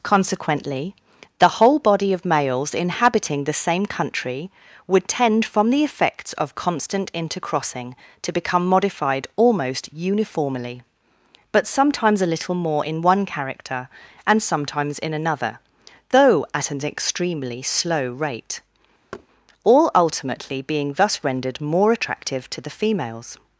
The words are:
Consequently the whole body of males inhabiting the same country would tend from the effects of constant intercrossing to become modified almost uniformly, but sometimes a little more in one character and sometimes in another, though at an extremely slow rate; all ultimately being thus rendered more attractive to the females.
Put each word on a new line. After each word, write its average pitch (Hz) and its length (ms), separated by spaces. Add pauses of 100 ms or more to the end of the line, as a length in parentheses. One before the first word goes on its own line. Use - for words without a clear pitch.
Consequently 156 920 (440)
the 180 180
whole 277 220
body 202 340
of 180 120
males 143 500
inhabiting 175 720
the 147 80
same 180 340
country 131 640 (360)
would 180 200
tend 226 360
from 220 280
the 285 120
effects - 500
of - 220
constant 180 580
intercrossing 147 800 (280)
to - 100
become 175 340
modified 185 680
almost 175 560
uniformly, 143 920 (680)
but 208 140
sometimes 233 540
a 185 60
little 165 280
more 160 300
in 160 180
one 190 220
character 131 640 (380)
and 214 160
sometimes 147 560
in 156 140
another, 151 460 (520)
though 254 420
at - 180
an 143 140
extremely 143 800
slow 151 460
rate; 127 520 (1040)
all 269 280
ultimately 139 720
being 143 300
thus 196 320
rendered 131 360
more 175 300
attractive - 600
to - 100
the 147 100
females. 127 680 (240)